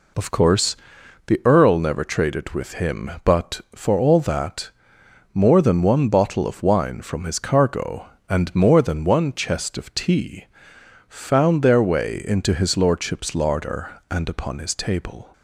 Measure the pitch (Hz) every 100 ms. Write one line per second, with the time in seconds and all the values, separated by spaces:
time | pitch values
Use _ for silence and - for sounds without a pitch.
0 | _ - - - 82 101 - - - -
1 | - _ - 113 120 156 135 85 80 -
2 | 76 - 78 73 - 76 65 - 85 55
3 | 64 82 - 85 - - - - - 95
4 | 135 165 151 73 71 - - _ _ _
5 | _ _ _ 98 101 180 131 87 90 135
6 | 131 101 101 - 65 - 90 101 65 64
7 | - 78 85 - - 139 131 - - -
8 | - _ _ 92 85 87 98 165 123 78
9 | 80 135 160 - - 117 - - - -
10 | - 175 - - - _ - - - -
11 | _ - - 131 160 165 131 120 101 78
12 | 57 53 - 101 - 87 95 - 90 85
13 | - - - 82 76 73 71 - - -
14 | _ 90 80 - - 69 78 - - 90
15 | - 58 - _